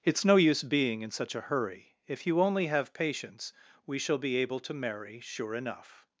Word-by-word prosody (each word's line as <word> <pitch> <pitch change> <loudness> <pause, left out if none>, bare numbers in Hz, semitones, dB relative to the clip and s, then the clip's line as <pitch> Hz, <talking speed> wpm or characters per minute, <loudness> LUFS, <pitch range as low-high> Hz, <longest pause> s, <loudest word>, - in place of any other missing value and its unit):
"It's 165 +3 +2
no 200 0 +9
use 160 -6 +6
being 130 -7 +1
in 110 0 -9
such - - -5
a - - -5
hurry. - - -4
If - - -8
you 170 0 +3
only 195 -2 +3
have 145 -4 0
patience, 155 -5 -5 0.3
we 140 -1 -5
shall 150 +1 +1
be 130 -2 -1
able 130 0 -1
to 155 - -8
marry, 110 -5 -7
sure 110 -2 -7
enough. 115 -3 -9
140 Hz, 205 wpm, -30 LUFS, 120-160 Hz, 0.3 s, no